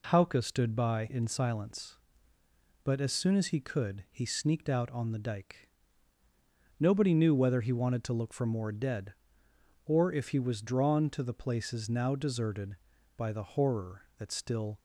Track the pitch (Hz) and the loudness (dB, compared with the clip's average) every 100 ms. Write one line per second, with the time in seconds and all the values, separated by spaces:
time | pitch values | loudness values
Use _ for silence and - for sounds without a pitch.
0 | - 175 175 127 - - 120 110 117 113 | 6 6 6 2 0 0 0 2 0 0
1 | 113 131 117 - 123 110 110 - - - | -2 -2 -2 0 0 0 -6 -12 -14 -18
2 | _ _ _ _ _ _ _ _ - 135 | _ _ _ _ _ _ _ _ -2 0
3 | 139 - 180 196 180 156 - 151 107 101 | 0 2 4 4 2 -2 -2 -2 -2 -6
4 | - - 123 - 147 160 - 123 120 120 | -14 -8 -4 0 0 0 0 -2 -2 -4
5 | 117 110 107 104 - - - _ _ _ | -4 -4 -6 -8 -12 -20 -20 _ _ _
6 | _ _ _ _ _ _ _ _ 160 202 | _ _ _ _ _ _ _ _ 2 4
7 | 196 160 165 139 127 127 113 120 123 123 | 4 4 4 4 4 2 0 0 0 -2
8 | - 117 113 - 117 113 110 107 131 113 | -2 -4 -4 -4 -4 -2 -4 -4 -4 -4
9 | 98 - _ _ _ _ _ _ - 160 | -8 -18 _ _ _ _ _ _ 0 2
10 | 180 147 - 139 123 110 113 127 143 151 | 4 0 -2 -2 0 -4 -2 2 4 4
11 | 151 - 123 - 127 120 - 117 107 120 | 2 -2 -6 -4 -2 -2 -2 -6 -2 0
12 | 123 139 147 120 110 101 101 101 _ _ | 0 0 -2 -2 -2 -4 -8 -10 _ _
13 | _ - 113 107 104 - 139 113 90 92 | _ -6 -4 -4 -4 2 2 2 -4 -14
14 | _ _ 107 - - 117 107 107 | _ _ -10 -8 -4 -4 -4 -6